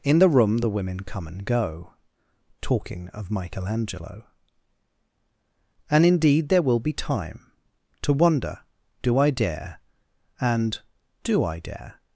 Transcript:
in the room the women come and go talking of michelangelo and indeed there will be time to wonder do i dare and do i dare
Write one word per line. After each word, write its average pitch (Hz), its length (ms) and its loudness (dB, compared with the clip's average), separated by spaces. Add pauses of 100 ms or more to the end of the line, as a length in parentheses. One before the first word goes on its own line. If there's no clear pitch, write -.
in 143 140 4
the 180 120 6
room 117 300 4
the 117 100 0
women 95 320 -4
come 92 260 -6
and 92 180 -10
go 87 480 -4 (680)
talking 95 480 -4
of 101 220 -10
michelangelo 98 920 -6 (1600)
and 156 160 6
indeed 156 440 4
there 185 120 4
will 123 180 2
be 143 140 -4
time - 580 -6 (500)
to 147 120 0
wonder 147 480 2 (420)
do 123 160 2
i 143 100 4
dare 87 500 -4 (600)
and 117 420 0 (400)
do 208 220 0
i 82 160 -4
dare - 420 -14 (140)